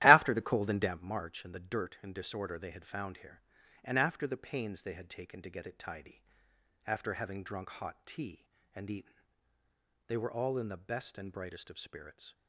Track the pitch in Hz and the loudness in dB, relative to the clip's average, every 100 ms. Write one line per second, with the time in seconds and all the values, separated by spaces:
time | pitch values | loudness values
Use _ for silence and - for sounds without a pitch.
0 | 135 156 - 110 - 117 101 104 98 87 | 12 12 12 0 2 2 4 2 2 0
1 | 90 107 85 - 90 90 90 113 90 - | -4 -4 -4 -10 -12 -12 -6 -4 -4 -8
2 | 98 95 - 107 95 85 90 85 87 101 | -10 -6 -6 -4 -6 -6 -8 -12 -8 -6
3 | 101 90 78 - _ _ - - - 131 | -6 -8 -16 -20 _ _ -20 -18 -2 2
4 | 151 - 139 127 - 139 110 95 98 85 | 2 0 -6 -6 -6 -6 -4 -6 -8 -10
5 | 87 - 90 92 92 90 90 - - 80 | -12 -12 -12 -12 -10 -10 -10 -10 -10 -10
6 | - - _ _ _ _ _ _ - 107 | -14 -20 _ _ _ _ _ _ -4 -4
7 | 113 95 104 98 95 98 95 - 90 - | -2 -4 -4 -6 -6 -8 -8 -8 -8 -8
8 | - - 123 80 _ _ _ 101 101 101 | -12 -8 -8 -10 _ _ _ -10 -6 -6
9 | - _ _ _ _ _ _ _ _ _ | -8 _ _ _ _ _ _ _ _ _
10 | - 117 117 117 131 131 110 92 98 120 | -4 -2 -2 -2 0 0 -2 -6 -6 -6
11 | - - 98 95 92 87 - 85 - 76 | -4 -8 -8 -8 -8 -10 -12 -12 -10 -12
12 | 76 - - - | -14 -16 -18 -16